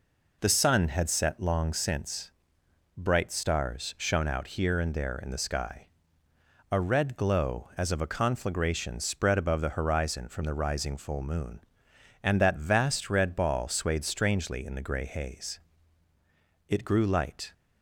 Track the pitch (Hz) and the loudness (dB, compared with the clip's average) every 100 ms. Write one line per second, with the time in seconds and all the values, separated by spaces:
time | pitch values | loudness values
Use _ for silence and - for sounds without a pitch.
0 | _ _ _ _ 104 - 147 123 82 90 | _ _ _ _ 2 4 4 4 4 2
1 | 80 - 78 - 87 82 80 80 - 73 | 0 0 0 0 0 2 0 -2 -2 -4
2 | - - - _ _ _ _ _ _ - | -6 -10 -12 _ _ _ _ _ _ -6
3 | 92 87 - - - 78 65 60 - - | 4 4 2 -4 0 2 0 -4 -10 -6
4 | - 85 76 65 - - 92 87 82 78 | 0 0 0 -2 -6 -2 2 2 0 -2
5 | 69 62 67 65 - 69 58 - - _ | -4 -6 -6 -6 -4 -4 -4 -10 -20 _
6 | _ _ _ _ _ _ _ 98 90 131 | _ _ _ _ _ _ _ 0 2 2
7 | 143 123 101 95 69 62 - - 90 80 | 0 0 2 2 2 -4 -8 -4 -2 -2
8 | 78 - 117 123 98 87 82 82 - 58 | -2 0 0 0 -2 0 0 0 -6 -6
9 | - - 101 98 85 80 76 - 80 80 | -6 2 2 4 2 0 0 0 2 2
10 | 78 - 60 - 78 73 73 73 73 69 | 0 -4 -8 -6 -4 -2 -2 -2 -4 -6
11 | - 71 67 82 62 57 _ _ _ _ | -6 -6 -2 -4 -4 -10 _ _ _ _
12 | - _ - 101 95 69 76 107 139 - | -20 _ 0 6 4 4 2 2 4 -2
13 | - 101 92 87 85 64 60 - 82 78 | 0 2 2 2 0 0 -2 -2 0 0
14 | - - 104 101 76 65 65 67 69 67 | -2 0 2 2 -2 -6 -6 -8 -4 -4
15 | 65 - 67 65 - - _ _ _ _ | -4 -6 -8 -8 -12 -12 _ _ _ _
16 | _ _ _ _ _ _ _ 101 - 104 | _ _ _ _ _ _ _ -2 2 2
17 | 107 92 69 - - _ _ _ | 4 2 0 -6 -14 _ _ _